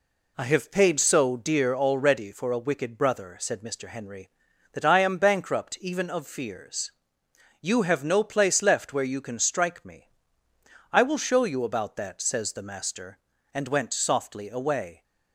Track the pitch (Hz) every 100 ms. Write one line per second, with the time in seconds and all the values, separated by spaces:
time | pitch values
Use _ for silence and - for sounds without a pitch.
0 | _ _ _ - 123 147 - 190 190 147
1 | - 165 131 127 156 156 127 127 135 135
2 | 143 135 101 - 127 120 123 143 120 113
3 | 139 120 92 90 - 110 110 - 95 117
4 | 101 98 92 _ _ _ _ - 151 180
5 | 190 185 196 196 - 123 - - 185 180
6 | 175 170 135 - 120 90 71 - - _
7 | _ _ _ _ _ _ 156 240 180 156
8 | 147 196 214 208 196 - 202 147 - 139
9 | 135 135 127 117 - - 175 - 92 78
10 | _ _ _ _ _ _ _ - _ 185
11 | 262 311 - 254 240 131 117 113 104 -
12 | 92 - - 120 104 - 101 95 - -
13 | 92 - _ _ _ 139 131 143 117 -
14 | - 127 - 104 104 123 139 135 90 82
15 | _ _ _